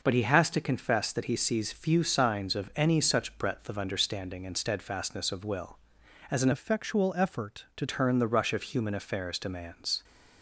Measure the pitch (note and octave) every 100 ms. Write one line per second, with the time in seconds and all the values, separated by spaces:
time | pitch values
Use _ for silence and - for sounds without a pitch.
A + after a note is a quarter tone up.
0 | - B2 G#2+ D3+ D#3+ D#3 - B2 - A2+
1 | - - - A#2 - A2+ G#2 - - E3
2 | D#3 - B2 G#2 G2 G#2 F#2+ - D#3 D#3+
3 | - B2+ - - G2+ - - G#2 F#2+ F#2+
4 | - G2+ F#2 F#2 F#2 F2 - G2+ - F#2+
5 | - F#2+ - F#2+ G#2 F#2+ - - _ -
6 | - - - C3+ C3 C#3 - A3 - G#3+
7 | F#3+ F3 F#3 - G#2 - - - C#3 -
8 | C3 B2+ A#2 A2+ G#2+ A2 - B2+ G#2+ G2+
9 | - G2+ F2+ - G2 F2+ E2+ - - -
10 | - - - -